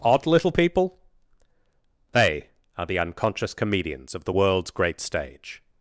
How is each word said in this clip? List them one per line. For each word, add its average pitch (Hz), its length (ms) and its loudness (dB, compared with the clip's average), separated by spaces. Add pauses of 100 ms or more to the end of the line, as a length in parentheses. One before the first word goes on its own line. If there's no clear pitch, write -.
Odd 123 220 4
little 165 260 4
people! 180 480 0 (1120)
They 85 360 2 (300)
are 87 80 -6
the 92 120 -4
unconscious 95 560 -4
comedians 82 600 -4
of 87 100 -12
the 95 80 -4
world's 95 400 2
great 87 320 -4
stage. - 640 -10 (180)